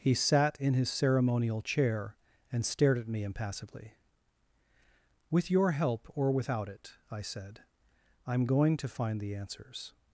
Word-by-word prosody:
He 130 -2 +3
sat 150 +4 +4
in 140 -1 +1
his 130 -1 +2
ceremonial 120 -4 +2
chair 110 -5 -1 0.4
and 120 -3 -2
stared 140 -4 +4
at 120 -2 -7
me 110 -2 -4
impassively. 105 +1 -9 1.4
"With 170 +2 +1
your 185 0 +4
help 140 -8 -2
or 135 -2 +2
without 125 -6 -2
it," 100 - -16 0.2
I 110 - -7
said, 100 +2 -10 0.6
"I'm 125 0 0
going 150 +5 +4
to 135 - -6
find 110 -2 -4
the 100 0 -6
answers." 100 -1 -10
120 Hz, 150 wpm, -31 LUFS, 110-140 Hz, 1.4 s, sat